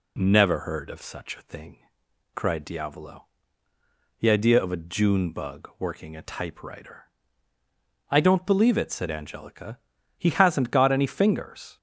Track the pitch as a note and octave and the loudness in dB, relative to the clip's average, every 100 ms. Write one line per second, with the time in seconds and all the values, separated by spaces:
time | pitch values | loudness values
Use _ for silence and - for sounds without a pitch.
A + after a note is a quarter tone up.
0 | _ - F#2+ G#2 G2 D#2 - D#2 C#2 E2 | _ -2 4 6 6 2 -2 -6 -8 -14
1 | - C#2+ - - _ D#2 E2 E2+ _ _ | -14 -14 -14 -16 _ -14 -14 -20 _ _
2 | _ _ _ - G2 D#2+ D2+ E2 D2+ E2+ | _ _ _ -4 -2 -2 -6 -8 -8 -10
3 | D2+ D2+ _ _ _ _ _ _ _ _ | -14 -16 _ _ _ _ _ _ _ _
4 | _ _ A2+ G#2+ A2+ A#2 F#2 F2 E2+ - | _ _ 2 4 4 4 2 -6 -6 2
5 | G#2 G2 F2+ E2 D2 C#2+ - _ F#2 - | 4 4 0 -4 -8 -10 -18 _ -6 -6
6 | D#2 D#2 - - F2+ - - - - - | -12 -14 -12 -8 -8 -8 -14 -14 -18 -20
7 | _ _ _ _ _ _ _ _ _ _ | _ _ _ _ _ _ _ _ _ _
8 | _ C#3+ E3+ F#3 F3 G3 A#3 D3+ - - | _ 2 4 2 2 2 4 2 -2 -6
9 | E2+ D#2 D2+ D#2+ D#2 - G#2 C3 _ _ | -6 -6 -8 -14 -14 -14 -14 -14 _ _
10 | _ _ F3 - F#3 D3+ A#2+ C#3 C3 C3+ | _ _ -2 4 4 4 2 4 4 2
11 | C3+ - G#3 C#3 - - - - | -2 0 0 0 -6 -16 -20 -20